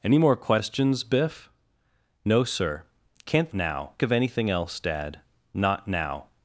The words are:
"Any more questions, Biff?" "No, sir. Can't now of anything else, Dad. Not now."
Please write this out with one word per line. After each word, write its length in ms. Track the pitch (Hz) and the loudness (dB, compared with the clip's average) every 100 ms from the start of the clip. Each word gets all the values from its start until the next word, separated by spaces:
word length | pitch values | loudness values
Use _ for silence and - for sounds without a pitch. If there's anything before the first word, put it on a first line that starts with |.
"Any 140 | 101 143 | 4 4
more 180 | 156 | 6
questions, 680 | 120 - 110 104 - 135 127 | 2 2 0 0 0 0 0
Biff?" 460 | - 127 156 - - _ _ _ _ _ _ _ | 0 0 0 -6 -20 _ _ _ _ _ _ _
"No, 180 | 104 113 | 2 2
sir. 400 | 120 - 87 73 - _ _ _ | 2 -2 -4 -4 -12 _ _ _
Can't 260 | - 156 165 | -2 -2 -2
now 380 | 98 82 71 - - | -2 -4 -4 -10 -4
of 100 | 120 | 0
anything 380 | 120 127 120 110 | 0 0 -2 -2
else, 300 | 90 85 - | -2 -4 -6
Dad. 400 | 85 76 73 71 _ _ _ | -6 -4 -8 -12 _ _ _
Not 340 | - 98 98 - | -2 0 -2 -4
now." 380 | 87 76 71 - _ | -4 -4 -8 -12 _